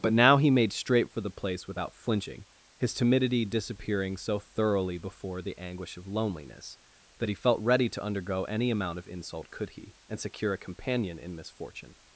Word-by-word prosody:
But 110 - +3
now 125 +5 +10
he 145 +1 +6
made 120 -6 +5
straight 120 -2 +3
for 115 - -4
the 105 - -4
place 90 -1 -5
without 90 -2 -6
flinching, 105 -5 -3 0.3
his 125 - 0
timidity 125 -2 +4
disappearing 105 -3 -3
so 105 +2 -2
thoroughly 100 -3 0
before 95 0 -8
the - - -7
anguish 90 0 -9
of 90 +2 -14
loneliness 100 -8 -5 0.4
that 115 - -1
he 105 - -1
felt 120 +3 +3
ready 125 +2 +5
to - - -7
undergo 100 -2 -3
any 115 +3 0
amount 95 -6 -2
of 90 - -11
insult 85 -2 -10
could - - -7
he - - -17 0.2
and - - -7
secure 105 -2 -2
a - - -3
companion 95 - -4
in 90 0 -10
misfortune. 80 - -13
105 Hz, 190 wpm, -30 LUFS, 95-115 Hz, 0.4 s, now